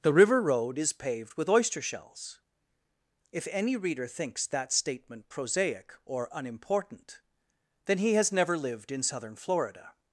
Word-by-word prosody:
The 155 -3 +5
river 210 - +9
road 125 - 0
is 155 -1 +2
paved 115 -1 -6
with 160 +1 -3
oyster 230 +4 +4
shells. - - -8 0.9
If - - -6
any 215 +6 0
reader 165 - -3
thinks 165 +7 -4
that 130 0 -3
statement 120 -4 -1
prosaic 145 +8 -2
or 125 -2 -5
unimportant, 200 - -5 0.7
then 195 -1 +3
he 220 +2 +3
has 215 -1 +5
never 175 -3 +2
lived 120 -6 -6
in 135 -1 -5
southern 125 -4 -2
Florida. 180 - -4
165 Hz, 150 wpm, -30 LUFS, 125-200 Hz, 0.9 s, river